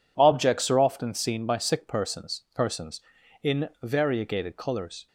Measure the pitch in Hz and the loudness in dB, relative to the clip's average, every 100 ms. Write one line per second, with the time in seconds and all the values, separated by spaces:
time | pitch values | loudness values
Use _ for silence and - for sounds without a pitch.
0 | _ - 147 139 135 117 - 131 135 - | _ 6 6 8 2 2 2 4 4 2
1 | 120 107 - 113 113 117 - 160 - 110 | -8 -4 -4 -4 -2 -2 0 -2 -2 -4
2 | 95 - - - _ - 117 - 80 - | -4 -6 -10 -12 _ -2 -2 -2 -10 -14
3 | _ _ _ _ 147 139 151 _ 120 143 | _ _ _ _ -2 -2 -4 _ -4 0
4 | 151 120 107 101 90 - - 120 87 - | 2 0 -2 -4 -4 -6 -4 -4 -6 -14
5 | - | -18